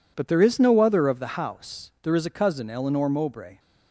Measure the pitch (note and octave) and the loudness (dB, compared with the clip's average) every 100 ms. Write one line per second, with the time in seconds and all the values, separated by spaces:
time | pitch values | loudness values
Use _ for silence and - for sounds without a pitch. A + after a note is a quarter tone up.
0 | _ - C#3 E3 A3 A#3+ B3 A3+ A3 G3+ | _ -12 -2 4 4 4 4 6 4 2
1 | C#3 B2 B2 - C#3 G2 - - - _ | 0 -2 -8 -8 -8 -10 -18 -20 -20 _
2 | D#3+ E3 D#3+ - G#3 C#3+ A2 A#2 C#3 C#3+ | -2 -2 -2 -2 -2 -2 -8 -6 -2 -2
3 | C#3+ C#3+ D3+ A2+ F2+ G2+ _ _ _ | 0 -2 -4 -8 -18 -20 _ _ _